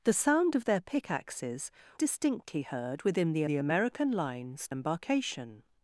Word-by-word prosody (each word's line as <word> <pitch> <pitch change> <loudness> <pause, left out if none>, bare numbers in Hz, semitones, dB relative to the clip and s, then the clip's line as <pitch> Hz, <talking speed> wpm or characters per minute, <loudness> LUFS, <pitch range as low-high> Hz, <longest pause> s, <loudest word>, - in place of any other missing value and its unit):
The 230 - +6
sound 310 +6 +5
of 250 -4 +1
their 205 -5 +3
pickaxes 135 - -4 0.3
distinctly 275 - 0
heard 130 +1 -6
within 185 -4 +3
the 155 -1 +1
the 150 -1 +1
American 220 - +2
lines 130 - -4
embarkation. 135 - -2
165 Hz, 135 wpm, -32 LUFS, -, 0.3 s, The